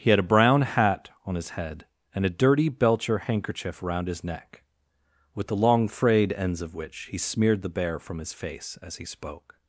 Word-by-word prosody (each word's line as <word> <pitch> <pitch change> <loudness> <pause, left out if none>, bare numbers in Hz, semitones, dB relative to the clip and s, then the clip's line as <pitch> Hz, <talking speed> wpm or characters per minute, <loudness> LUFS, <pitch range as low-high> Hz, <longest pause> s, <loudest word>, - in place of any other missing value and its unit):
He - - +1
had 105 - +8
a 100 - +2
brown 115 +9 +6
hat 105 -6 +1 0.2
on 95 - -4
his 85 -1 -6
head, 80 -3 -9 0.3
and 95 0 -2
a - - +3
dirty 140 - +4
belcher 115 -4 +1
handkerchief 105 -2 -5
round 90 0 -4
his 85 -1 -6
neck: 85 -2 -11 0.7
with 100 - -5
the 105 - -4
long 115 +2 +4
frayed 105 -3 +3
ends 90 -4 -4
of 85 -1 -9
which 80 - -11
he - - -6
smeared 110 -3 +1
the - - -4
bear 85 -2 -4
from 80 - -10
his 80 - -8
face - - -10
as - - -11
he - - -13
spoke. - - -13
100 Hz, 205 wpm, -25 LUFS, 85-115 Hz, 0.7 s, had